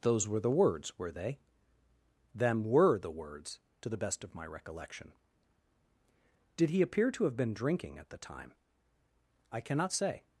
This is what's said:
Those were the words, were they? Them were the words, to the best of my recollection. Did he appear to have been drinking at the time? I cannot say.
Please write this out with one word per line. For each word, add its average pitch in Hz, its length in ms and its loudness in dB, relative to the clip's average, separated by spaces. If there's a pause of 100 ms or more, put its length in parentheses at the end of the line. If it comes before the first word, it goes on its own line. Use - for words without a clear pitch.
Those 113 260 4
were 107 120 0
the 120 120 2
words, 135 460 2
were 90 140 -6
they? 113 260 -6 (960)
Them 113 300 2
were 131 340 6
the 85 140 -6
words, 76 480 -12 (220)
to - 80 -6
the 107 80 -2
best 98 260 -4
of 92 120 -16
my 82 100 -8
recollection. 80 680 -12 (1400)
Did 165 140 2
he 185 100 2
appear 214 300 2
to 262 140 -2
have 127 120 0
been 117 160 0
drinking 113 460 -4
at - 100 -16
the - 80 -12
time? 64 380 -14 (960)
I 113 100 -4
cannot 160 320 0
say. - 300 -2 (160)